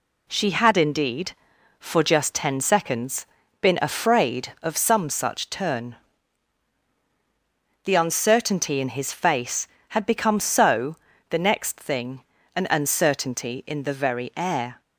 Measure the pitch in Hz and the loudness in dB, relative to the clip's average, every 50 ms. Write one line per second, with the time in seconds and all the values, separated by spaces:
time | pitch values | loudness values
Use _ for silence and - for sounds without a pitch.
0 | _ _ _ _ _ _ - - 214 202 160 147 226 233 196 190 156 151 143 147 | _ _ _ _ _ _ -4 -2 0 0 0 4 4 4 6 6 2 2 2 0
1 | 147 127 117 139 - - - _ _ _ _ _ _ _ _ _ - - - 165 | -2 -2 -2 -6 -8 -10 -12 _ _ _ _ _ _ _ _ _ -14 0 0 2
2 | 151 - 160 151 139 - - - - 147 135 135 - - 208 202 - - 131 117 | 4 4 2 2 2 -2 -6 -4 -4 -2 -2 -2 2 2 2 2 2 -2 -4 -4
3 | 120 135 - - - _ _ _ _ _ _ _ - 190 180 - - 143 - - | -4 -6 -8 -10 -10 _ _ _ _ _ _ _ 2 2 2 2 -2 -2 -4 -2
4 | - 226 233 233 165 120 117 127 123 - - _ - 165 156 - - - 170 - | 2 4 4 4 4 2 -2 -6 -8 -10 -16 _ -8 -6 -4 -2 2 2 2 2
5 | 170 143 - - - 120 - - - _ - - 196 170 135 117 117 120 117 _ | 2 -2 -4 -2 -4 -4 -4 -6 -8 _ -6 -4 -2 -2 -2 -2 -4 -10 -14 _
6 | _ _ _ _ _ _ _ _ _ _ _ _ _ _ _ _ _ _ _ _ | _ _ _ _ _ _ _ _ _ _ _ _ _ _ _ _ _ _ _ _
7 | _ _ _ _ _ _ _ _ _ _ _ _ _ _ _ _ _ 190 190 170 | _ _ _ _ _ _ _ _ _ _ _ _ _ _ _ _ _ 2 2 2
8 | 165 165 - - - 220 220 233 233 - 202 170 - - 147 135 135 127 113 139 | 2 2 -2 0 4 4 4 4 4 0 -2 -2 0 -2 -2 -2 -2 -2 -4 -6
9 | 135 - - - - 175 151 127 123 - - - - _ _ _ _ _ - 220 | -6 -6 -6 0 2 2 2 2 -2 -4 -6 -6 -6 _ _ _ _ _ -4 -2
10 | 202 - 226 - - 220 208 202 - - - - 226 143 120 110 123 143 160 _ | 0 0 -2 0 2 0 2 2 0 0 4 4 4 4 4 2 -2 -6 -8 _
11 | _ _ _ _ _ _ - 165 175 202 220 - - - - - - - 143 123 | _ _ _ _ _ _ -4 0 2 0 0 0 -4 -10 -10 -8 -6 -4 -4 -4
12 | 120 127 135 131 _ _ _ _ _ _ _ 180 185 - - 156 147 139 - - | -4 -8 -10 -14 _ _ _ _ _ _ _ -6 0 0 0 0 2 0 2 4
13 | 180 151 139 - - 135 120 - - 120 120 135 - - 151 147 131 143 139 131 | 4 2 2 2 -4 -6 -6 -6 -6 -8 -8 -8 -8 -8 -8 -4 -4 -6 -4 -2
14 | 143 131 123 120 123 - _ 151 170 185 170 131 117 123 123 _ _ _ _ | -2 -2 -2 -2 -6 -8 _ -4 -4 -2 -2 -2 -4 -6 -10 _ _ _ _